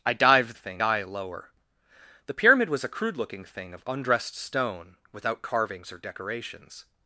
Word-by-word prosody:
I 115 - +2
dived 125 -1 +6
thing 95 0 -11
eye 110 -2 +2
lower. 95 -1 -11 0.7
The - - -8
pyramid 250 -4 +7
was 140 -3 -3
a - - -3
crude 225 +1 -5
looking 95 -1 -8
thing 90 -2 -13
of 90 0 -17
undressed 125 -2 -1
stone, 95 -10 -5
without 115 +2 -5
carvings 110 -6 -4
or - - -15
decorations. 115 0 -10
110 Hz, 160 wpm, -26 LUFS, 95-125 Hz, 0.7 s, pyramid